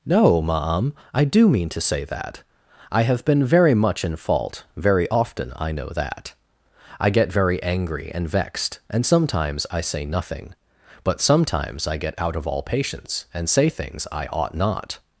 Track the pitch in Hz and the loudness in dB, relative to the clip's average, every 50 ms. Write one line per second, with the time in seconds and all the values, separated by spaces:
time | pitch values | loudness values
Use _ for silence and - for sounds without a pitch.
0 | _ 123 165 214 226 135 87 82 80 80 80 80 71 80 82 87 110 143 - - | _ 2 4 6 6 6 6 4 2 2 0 0 0 0 0 0 0 -2 -4 -8
1 | - - - 131 147 139 - 214 233 208 135 92 85 85 - - - - - 71 | -18 -4 0 0 0 4 6 6 6 6 6 4 0 -2 -4 -6 -4 -2 -4 -4
2 | 71 71 - - - - - - _ _ _ _ _ _ _ - - - - 110 | -4 -6 -8 -8 -8 -12 -12 -16 _ _ _ _ _ _ _ -20 -12 -2 0 2
3 | 117 123 - - - - 147 143 135 120 160 175 180 156 127 107 107 104 - - | 2 2 0 0 2 2 2 4 4 4 6 6 6 6 6 4 4 2 0 -2
4 | - 87 80 - - - 85 67 57 - - - - _ _ - 82 101 98 90 | -4 -4 -4 -4 -2 0 0 0 0 -4 -10 -14 -20 _ _ 0 2 4 4 4
5 | 85 - 110 120 120 - - - 64 62 64 - 78 80 80 73 64 - - 76 | 2 2 2 0 0 0 -4 -8 -8 -8 -6 -6 -4 -4 -4 -6 -6 -6 -6 -6
6 | 73 67 - - - - - _ _ _ _ _ _ _ _ _ - - - - | -6 -6 -8 -12 -14 -18 -18 _ _ _ _ _ _ _ _ _ -20 -20 -8 0
7 | - 104 101 113 104 78 85 98 95 90 90 - - 87 90 92 92 82 78 76 | 0 2 4 4 2 2 2 2 2 2 0 0 -2 -2 0 0 -2 -2 -4 -6
8 | 80 80 - 87 87 78 98 98 - - - - - - - - _ _ 101 117 | -8 -8 -6 -4 -4 0 0 -2 -2 -2 -6 -8 -8 -8 -10 -12 _ _ -2 -2
9 | 123 - 170 170 165 143 - 85 76 76 73 73 - - - 85 - - - 76 | 2 4 2 2 2 0 0 -2 -2 -2 -4 -6 -6 -4 -4 -4 -4 -4 -6 -6
10 | 73 73 78 92 - - 80 - - - - _ _ _ _ _ _ - - - | -4 -2 -4 -4 -4 -4 -10 -10 -10 -16 -18 _ _ _ _ _ _ -20 -20 -4
11 | _ 95 85 - - - 143 165 165 - - 73 69 52 55 - - - 80 76 | _ -4 -2 0 2 4 4 4 4 2 0 -4 -4 -4 -8 -8 -6 -6 -4 -4
12 | 80 78 - - 87 85 85 82 76 76 69 69 - - - 135 139 - - - | -4 -6 -6 -4 -4 -4 -4 -4 -6 -4 -6 -6 -4 -4 -4 -4 -4 -4 -8 -10
13 | - - - - - _ - 87 85 82 - 135 143 165 - - 82 - - 71 | -10 -10 -10 -10 -10 _ -8 -6 -4 0 2 2 2 2 0 -4 -10 -10 -10 -12
14 | - - 76 76 73 - - 80 69 - - 82 92 107 98 - - - - - | -10 -8 -6 -8 -6 -6 -4 -4 -4 -4 -2 -2 0 0 0 -4 -8 -10 -16 -16
15 | _ _ _ _ | _ _ _ _